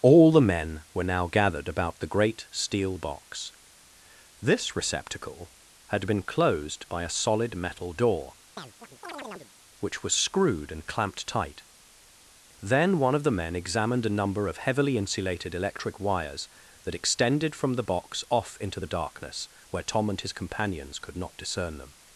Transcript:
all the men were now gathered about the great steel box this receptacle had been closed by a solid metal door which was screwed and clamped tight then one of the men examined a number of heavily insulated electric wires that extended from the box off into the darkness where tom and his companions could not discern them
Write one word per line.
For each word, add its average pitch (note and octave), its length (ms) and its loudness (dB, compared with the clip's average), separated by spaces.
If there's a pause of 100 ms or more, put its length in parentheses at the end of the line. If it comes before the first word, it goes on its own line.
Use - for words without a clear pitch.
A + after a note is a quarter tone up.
all D#3+ 280 12
the D#3 100 10
men D#2+ 400 2 (140)
were F#2 80 0
now F2+ 240 2
gathered F2+ 400 2
about F2 320 -4
the E2 80 -6
great G#2+ 420 0
steel F#2+ 480 -2
box - 540 -10 (920)
this C3+ 340 0
receptacle - 760 -6 (360)
had G2 200 -2
been G2+ 160 0
closed F2+ 640 -2
by F2 140 -4
a E2+ 120 -6
solid A2+ 400 0
metal F2 380 -8
door D#2 400 0 (1500)
which - 240 -6
was F2+ 80 0
screwed G#2+ 580 0
and D#2+ 160 -10
clamped - 400 -4
tight D#2+ 360 -4 (1000)
then D3+ 340 4
one C3+ 180 4
of D3 100 0
the D3+ 60 4
men E2+ 260 -2
examined A2 480 0
a G#2 140 0
number G2+ 280 0
of E2 120 -4
heavily C#3 380 0
insulated G2 560 -2
electric F#2 460 -4
wires F2 480 -2 (380)
that E2+ 100 -4
extended D3 600 0
from C3+ 160 0
the A#2+ 100 -2
box F#2 480 -4
off A#2 320 0
into G2 180 -6
the E2 100 -6
darkness - 600 -8 (220)
where F2 140 -6
tom G#2+ 260 0
and F#2+ 100 -4
his - 140 -8
companions E2+ 680 -6
could - 160 -14
not F2+ 220 -8
discern E2+ 400 -6
them C2+ 160 -16 (240)